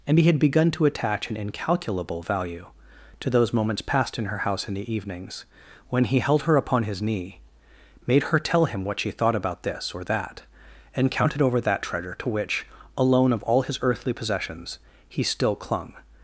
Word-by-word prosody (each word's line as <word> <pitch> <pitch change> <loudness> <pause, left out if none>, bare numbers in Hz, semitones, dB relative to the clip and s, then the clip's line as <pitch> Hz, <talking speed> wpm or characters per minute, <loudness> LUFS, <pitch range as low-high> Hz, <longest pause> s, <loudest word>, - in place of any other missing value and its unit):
And 150 +2 +5
he 165 - +7
had 165 -3 +6
begun 160 +3 +5
to 155 0 +1
attach 105 -8 0
an 110 - -5
incalculable 105 - -3
value 90 -2 -4 0.5
to - - -3
those 120 -2 +3
moments 110 -2 0
passed 130 -3 0
in 115 - -3
her 100 0 -4
house 100 -1 -2
in 100 - -5
the 100 +4 -6
evenings, 95 -4 -7 0.4
when 125 0 +3
he 130 +1 +3
held 145 +3 +3
her 160 -2 +5
upon 125 -3 +2
his 105 -3 -5
knee, 100 -3 -4 0.7
made 135 +3 +5
her 155 - +3
tell 165 +1 +3
him 100 -10 -5
what 100 +1 -4
she - - -1
thought - - +2
about - - -3
this - - -4
or - - -8
that, - - -3 0.5
and 130 0 +2
counted 150 -1 +1
over 125 -3 +3
that - - 0
treasure 90 +1 -5
to 125 - -4
which, 105 -2 -1 0.3
alone 130 0 +5
of 115 -4 -1
all 120 +3 +4
his 135 0 -3
earthly 125 0 0
possessions, 95 -7 -4 0.3
he - - -3
still - - +1
clung. - - -5
115 Hz, 195 wpm, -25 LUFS, 100-135 Hz, 0.7 s, he